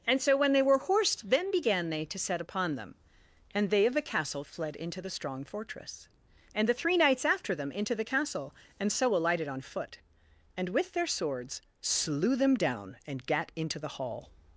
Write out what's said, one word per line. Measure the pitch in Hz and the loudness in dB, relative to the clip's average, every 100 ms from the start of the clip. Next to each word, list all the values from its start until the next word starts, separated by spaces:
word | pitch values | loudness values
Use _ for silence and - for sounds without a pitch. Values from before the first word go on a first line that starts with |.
| - | 0
And | 262 | 0
so | - | 4
when | 277 285 | 4 6
they | 277 | 4
were | 269 269 | 6 4
horsed | - 403 359 - 196 | 4 2 2 -2 0
then | 269 381 | 0 2
began | 381 247 185 170 | 0 2 0 0
they | 156 156 | -4 -4
to | 190 | -6
set | - 175 | -4 -4
upon | 165 190 180 135 | -4 -2 -2 -2
them; | 101 - _ _ _ _ _ | -8 -16 _ _ _ _ _
and | 202 202 | -2 2
they | 202 220 | 4 4
of | |
the | 269 | 2
castle | - 196 147 143 147 | -2 -4 -2 -6 -8
fled | - 156 143 | -6 -6 -4
into | 170 165 | -8 -8
the | 185 | -10
strong | - 143 131 | -8 -6 -6
fortress, | 139 208 220 - - - - _ _ - - | -8 -10 -10 -12 -14 -16 -20 _ _ -20 -8
and | 208 220 | 0 2
the | 240 | 2
three | 330 359 | 2 6
knights | 294 262 294 | 6 4 2
after | 370 - 156 | 0 -2 -4
them | 143 | -4
into | 190 208 214 | -4 -2 -2
the | 220 | 0
castle, | 269 202 170 139 - - _ | -2 -2 -6 -8 -14 -20 _
and | 202 | -2
so | - 254 185 | 2 2 4
alighted | 165 170 143 | 4 2 -2
on | 135 | -6
foot, | - 190 147 - _ _ _ _ _ - | -6 -8 -8 -12 _ _ _ _ _ -6
and | 180 | 0
with | 214 359 | 0 0
their | 349 339 | -2 -2
swords | - 160 127 123 - _ _ | -2 -2 -4 -6 -12 _ _
slew | - - - 143 202 262 | -4 -2 0 0 2 4
them | 269 | 4
down, | 262 151 113 98 - - | 4 2 -2 -8 -14 -10
and | 135 117 | -10 -2
gat | 151 - - | -2 -2 -6
into | 160 151 | -6 -6
the | 147 - | -8 -6
hall. | 127 110 - - - | -6 -6 -12 -20 -20